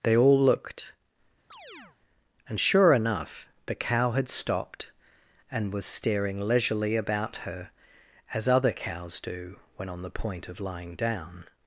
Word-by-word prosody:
They 115 0 +4
all 135 +3 +8
looked; 135 -1 +1 1.5
and, 105 - -3
sure 195 -2 +7
enough, 115 -5 -2 0.2
the - - -3
cow 120 +1 +1
had 130 +1 -1
stopped - - -3 0.6
and 105 -3 -3
was 100 -2 -2
staring 100 -1 -1
leisurely 110 -1 +1
about 105 0 -2
her, - - -9 0.6
as 110 +2 -2
other 130 0 +4
cows 85 -1 -7
do 90 +1 -9 0.2
when 95 0 -8
on 90 0 -9
the 90 - -8
point 95 -6 -7
of 90 +3 -12
lying 90 -3 -8
down. 90 -6 -5
105 Hz, 140 wpm, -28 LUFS, 90-115 Hz, 1.5 s, all